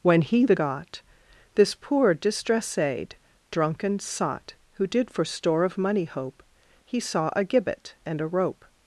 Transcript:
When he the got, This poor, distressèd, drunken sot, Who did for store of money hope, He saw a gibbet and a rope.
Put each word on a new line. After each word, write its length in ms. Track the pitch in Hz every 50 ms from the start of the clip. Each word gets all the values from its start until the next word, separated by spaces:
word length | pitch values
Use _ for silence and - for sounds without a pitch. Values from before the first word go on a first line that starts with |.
When 200 | - 180 170 165
he 240 | 156 - 226 240
the 120 | 247 247 190
got, 480 | - 156 139 135 143 170 _ - - _ _ _ _ _ _ - - _ _ _
This 200 | - 202 - -
poor, 400 | _ - - 285 277 269 208 165
distressèd, 960 | - - 208 214 - - - 226 226 - - - 196 156 143 127 - 78 - - _ _ _ _ _ _ _
drunken 480 | - 170 156 156 160 - - 196 202 196
sot, 560 | - - - - 185 147 127 - _ - - _ _ _ _
Who 120 | - 190
did 240 | 180 - 240 254 -
for 140 | - - 160
store 400 | - - - - 175 156 160 180
of 120 | 185 -
money 280 | 190 190 196 208 202 170
hope, 380 | 160 - 143 131 131 _ - _ _ _ _ _ _ _ _ _
He 160 | _ - 240
saw 300 | - - - 180 160 160 -
a 100 | - 202
gibbet 500 | 185 - 254 185 - - _ _ - - _ _
and 140 | 160 160 151
a 60 | 156
rope. 380 | 160 180 185 185 151 - _ - _ _ _ _